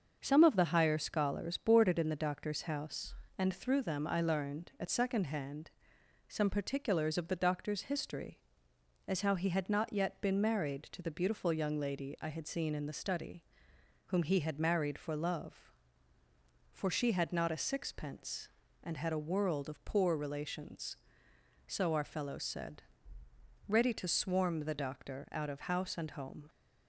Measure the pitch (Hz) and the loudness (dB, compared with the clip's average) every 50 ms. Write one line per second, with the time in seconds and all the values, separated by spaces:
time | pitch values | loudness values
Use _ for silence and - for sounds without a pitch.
0 | _ _ _ _ - - 277 294 330 320 226 185 175 143 165 170 165 156 151 156 | _ _ _ _ -2 4 8 10 10 10 10 6 4 4 6 4 6 4 4 2
1 | - - - 160 147 143 147 - - 170 175 - _ 220 226 226 220 185 165 165 | -2 -2 0 0 0 2 0 -2 -4 -4 -6 -2 _ 6 8 8 8 6 4 2
2 | 156 156 156 151 156 151 143 - - 151 151 - - - 156 143 151 147 - - | 2 0 0 0 -2 -2 -2 -2 -4 -4 -4 -4 -4 -4 -4 -4 -4 -6 -8 -10
3 | - - - - - - - - 190 190 180 - - 247 269 285 220 175 151 143 | -10 -10 -10 -12 -14 -14 -4 0 0 0 0 -2 -2 0 0 0 2 0 -2 -2
4 | 147 160 - 170 170 165 160 151 143 143 143 156 170 - - _ 180 - - - | 0 0 0 2 2 2 2 2 0 -2 -4 -6 -8 -10 -8 _ -6 -4 0 0
5 | 247 247 - 214 180 135 151 147 135 139 143 151 165 - _ _ _ - - _ | 0 0 2 0 0 0 -2 -4 -4 -4 -8 -10 -10 -12 _ _ _ -20 -20 _
6 | _ _ _ _ _ _ - - 208 196 - 208 190 - - 285 - - 190 165 | _ _ _ _ _ _ -2 0 0 2 2 0 -2 -2 -4 -2 0 2 2 2
7 | 151 156 156 180 165 170 185 180 180 180 185 - - 208 208 196 - - 285 285 | 2 2 0 0 -2 -2 -2 2 2 2 2 0 -4 -4 -4 -4 -2 -4 -4 -4
8 | - - - 139 - - 160 _ _ _ _ _ _ _ _ _ _ _ _ _ | -4 -6 -6 -8 -8 -8 -12 _ _ _ _ _ _ _ _ _ _ _ _ _
9 | _ - 190 - 202 202 196 175 180 196 170 196 185 - 208 208 226 - - 202 | _ -4 -4 0 2 0 2 2 0 0 0 0 0 0 0 0 0 0 0 0
10 | 190 - - _ - 196 190 196 208 220 226 208 165 143 139 143 - - - - | 0 0 -2 _ 0 0 2 2 2 2 2 2 0 -2 -2 -4 -8 -10 -14 -6
11 | 165 170 151 - 170 196 220 - - 175 160 156 151 151 151 147 147 139 139 135 | -6 -6 -2 0 0 0 0 0 0 0 2 2 0 0 0 0 0 -2 -2 -4
12 | 139 135 143 - - 156 143 165 160 - - 170 160 156 151 147 147 147 156 - | -6 -8 -8 -6 -6 -6 -6 -6 -8 -4 -2 -2 0 0 0 -2 -4 -4 -6 -6
13 | - - 185 160 139 - - 170 _ _ _ _ - - - - - _ _ _ | -4 -2 -2 -2 -4 -8 -12 -14 _ _ _ _ -20 -20 -20 -20 -20 _ _ _
14 | _ - 185 175 160 147 190 185 143 160 143 147 160 165 175 170 151 147 143 - | _ 0 2 2 4 4 2 2 2 0 -2 0 2 2 2 2 2 0 -2 -4
15 | - - 156 151 160 175 180 151 - - - - - - _ _ _ _ _ _ | -6 -4 -2 0 0 0 0 -2 -4 -8 -14 -18 -20 -20 _ _ _ _ _ _
16 | _ _ _ _ _ _ _ _ _ _ _ _ _ - _ - - 185 - - | _ _ _ _ _ _ _ _ _ _ _ _ _ -20 _ -2 -2 -2 0 2
17 | - 240 196 180 170 160 180 175 170 165 160 156 - - 277 277 - - - - | 2 2 2 2 0 2 2 0 0 0 0 -2 -2 -4 -4 -4 -6 -8 -8 -8
18 | 156 143 139 - - - - - - - _ _ _ _ _ _ - 170 160 131 | -8 -8 -8 -10 -10 -10 -10 -10 -12 -16 _ _ _ _ _ _ -8 -8 -6 -4
19 | 156 165 160 156 151 156 180 202 202 190 160 143 139 - 151 - _ - - 208 | -2 -2 -2 -2 -2 -2 0 0 2 2 0 0 -2 -6 -10 -10 _ 0 2 4
20 | 190 180 165 147 147 143 147 147 147 - - - 147 - - - - - - _ | 4 4 4 2 0 -2 -2 -4 -4 -6 -6 -8 -10 -12 -12 -10 -10 -12 -12 _
21 | _ - _ _ _ - _ - _ _ _ _ _ - - - 190 170 160 151 | _ -20 _ _ _ -20 _ -20 _ _ _ _ _ -10 -2 0 2 2 2 0
22 | 143 - - 156 143 143 139 143 - - - 147 - - 147 - - - _ _ | -2 -2 -4 -4 -4 -4 -4 -6 -6 -6 -6 -6 -8 -8 -10 -14 -20 -20 _ _
23 | _ - - - - - - - - - - - - - 202 226 240 247 226 - | _ -14 -14 -14 -14 -16 -20 -20 -20 -20 -20 -18 -4 2 2 2 4 2 0 -2
24 | - 175 - - - 190 180 185 185 175 165 156 147 151 151 147 143 127 123 - | -4 -4 -4 -2 -2 0 2 2 2 0 -2 -2 -4 -4 -4 -2 -4 -4 -4 -8
25 | - - 131 135 143 - - 156 151 147 143 139 - - 180 180 185 180 - - | -10 -10 -10 -10 -10 -8 -6 -6 -4 -4 -6 -8 -4 -2 -2 -2 -2 -4 -6 -6
26 | 160 151 - 147 135 131 - - 143 151 _ _ _ _ _ _ _ | -6 -6 -6 -8 -8 -8 -10 -14 -18 -20 _ _ _ _ _ _ _